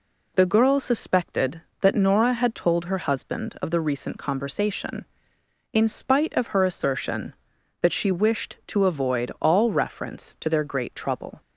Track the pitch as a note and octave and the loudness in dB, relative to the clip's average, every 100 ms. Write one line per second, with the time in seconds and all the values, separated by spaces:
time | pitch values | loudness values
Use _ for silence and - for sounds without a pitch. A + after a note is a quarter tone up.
0 | _ _ _ - F#3 G#3+ C4 C#4 - A#3 | _ _ _ 2 4 4 4 2 0 -2
1 | - F3+ - A2 C3 E3 _ _ G3 - | 2 0 0 0 0 -2 _ _ 2 4
2 | F#3+ G3+ A#3+ A#3 A#3+ - F3+ E3+ E3+ F#3+ | 2 4 2 2 0 0 0 0 0 -4
3 | - C3+ - - A2 - D#3+ E3+ D#3 C#3+ | -2 -2 -4 -6 -6 -6 -2 -2 0 -2
4 | D3+ - - C3+ C#3 - G#3 - - - | -6 -6 -6 -4 -4 -2 -2 -2 -8 -10
5 | - _ _ _ _ _ _ A3 A3 - | -14 _ _ _ _ _ _ 0 0 -2
6 | - C4+ D#4+ - A#3+ G3 F#3 - C#3+ C3+ | 0 2 2 -2 0 0 0 0 -2 -2
7 | - A2 C3 - _ _ _ _ F3 - | -4 -6 -8 -14 _ _ _ _ 0 0
8 | G3 F3 G#3+ A3 - - - G3+ F#3+ D3+ | -2 0 0 -2 -8 -16 -4 0 2 0
9 | C3 B2 B2 - D#3 F3+ A#3 D#3+ B2 - | -2 -2 -4 -2 2 4 2 0 -2 -6
10 | - - - _ D#3 D#3 D3 C3+ B2 - | -10 -10 -16 _ -2 -2 0 -4 -6 -6
11 | - C3 - - _ | -6 -4 -6 -14 _